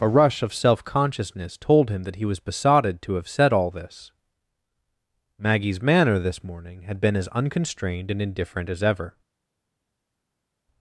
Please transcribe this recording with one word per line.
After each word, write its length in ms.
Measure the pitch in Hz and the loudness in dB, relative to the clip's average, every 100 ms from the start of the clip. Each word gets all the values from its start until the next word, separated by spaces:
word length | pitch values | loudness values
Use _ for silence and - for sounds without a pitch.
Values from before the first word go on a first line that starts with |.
A 40 | 110 | 4
rush 340 | 127 147 - | 4 4 2
of 100 | 113 | -6
self 320 | - 123 113 | 2 2 2
consciousness 720 | - 139 143 135 104 95 87 - | 0 -2 -2 -2 -8 -8 -12 -10
told 340 | - 151 120 | 4 4 4
him 120 | 98 | -2
that 120 | - | -6
he 100 | 95 | -6
was 140 | 107 98 | -4 -4
besotted 640 | - - 139 147 110 87 | -6 0 4 4 2 -4
to 100 | - | -4
have 120 | 92 - | -4 -4
said 260 | - 143 | 2 4
all 160 | 107 90 | 4 0
this. 420 | 90 87 - - _ _ _ _ _ _ _ _ _ _ _ _ _ | -6 -16 -18 -20 _ _ _ _ _ _ _ _ _ _ _ _ _
Maggie's 420 | 104 110 101 92 | 0 0 0 -2
manner 380 | 127 175 147 98 | 2 4 4 2
this 260 | 90 - | 0 -6
morning 400 | 92 85 82 92 | -12 -14 -16 -16
had 160 | 90 98 | -12 0
been 160 | 107 | 0
as 120 | 101 90 | 0 -2
unconstrained 840 | 117 143 175 170 - 95 87 95 | -4 -2 -2 -6 -4 -4 -4 -6
and 100 | 101 | -4
indifferent 480 | 101 95 87 92 87 | -4 -4 -6 -6 -8
as 140 | 87 | -2
ever. 340 | 104 98 85 _ _ _ _ _ _ _ _ _ _ _ _ _ _ _ _ _ | 0 0 -6 _ _ _ _ _ _ _ _ _ _ _ _ _ _ _ _ _